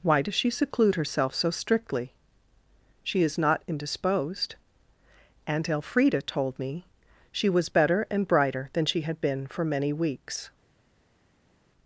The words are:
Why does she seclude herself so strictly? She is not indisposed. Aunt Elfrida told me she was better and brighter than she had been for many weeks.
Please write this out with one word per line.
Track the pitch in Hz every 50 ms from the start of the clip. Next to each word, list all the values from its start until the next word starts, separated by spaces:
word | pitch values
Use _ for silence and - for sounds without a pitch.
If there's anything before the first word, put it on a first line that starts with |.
| -
Why | 170 151 143 143
does | 208 -
she | - - 240
seclude | - - 294 - - - 226 208 190
herself | 175 151 - - 156 135 135 -
so | - - 165
strictly? | 170 - - - 226 226 226 - 147 123 123 127 _ _ _ _ _ _ _ _ _ _ _ _ _ _ _ _ _ _ _
She | - - 190
is | 170 151 -
not | - 160 147 156 - _
indisposed. | - 160 143 147 147 - - - 185 196 180 139 151 196 - - - - _ _ _ _ _ _ _ _ _ _ _ _ _ _ _ _ _ _
Aunt | - 151 156 160 -
Elfrida | 156 147 - - - 247 269 285 - 139
told | - - - 147 135 135 127
me | - 131 131 139 175 - _ _ _ _ _ _ _ _ _
she | - - - 202
was | 175 180 160
better | - _ 175 151 147 170 202 220 _
and | - 202 202 -
brighter | 180 151 139 135 - 131 135 -
than | - 170 156
she | - - 165
had | 143 160 160 -
been | - 143 135 135 135
for | 131 - - 165
many | 156 147 139 139 147 147
weeks. | 156 165 156 127 - _ - - - - - _ _ _ _ _ _ _ _ _ _ _ _ _ _ _ _ _ _ _ _ _ _ _ _ _ _ _